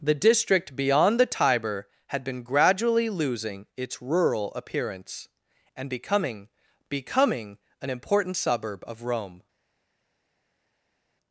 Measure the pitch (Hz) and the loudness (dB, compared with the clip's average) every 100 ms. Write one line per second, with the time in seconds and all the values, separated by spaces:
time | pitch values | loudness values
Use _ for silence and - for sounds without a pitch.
0 | 147 151 208 233 - 185 - 127 135 139 | 0 4 4 4 2 0 0 -2 2 4
1 | 180 226 247 - 147 120 107 101 - _ | 4 4 2 4 2 2 0 -6 -8 _
2 | _ 139 127 127 120 139 165 190 233 233 | _ -6 -4 -8 0 4 4 4 2 2
3 | 226 185 143 117 107 98 101 - 127 - | 0 0 0 0 -4 -8 -12 -10 -8 -8
4 | 123 170 160 117 101 123 - 151 120 95 | 0 2 4 2 -2 -6 -6 -4 -4 -8
5 | - - - _ _ _ _ - 135 127 | -12 -14 -16 _ _ _ _ -12 -8 -8
6 | - 202 156 107 98 _ _ _ _ 139 | -2 0 0 -6 -16 _ _ _ _ -6
7 | - 254 269 131 104 101 _ _ 135 127 | -2 2 2 0 -6 -16 _ _ -6 -6
8 | - 202 185 185 160 117 110 95 - 113 | 0 0 0 -2 0 0 -2 -8 -10 -8
9 | 120 117 98 90 _ _ _ _ _ _ | -4 -4 -4 -14 _ _ _ _ _ _
10 | _ _ _ _ _ _ _ _ _ _ | _ _ _ _ _ _ _ _ _ _
11 | _ _ _ | _ _ _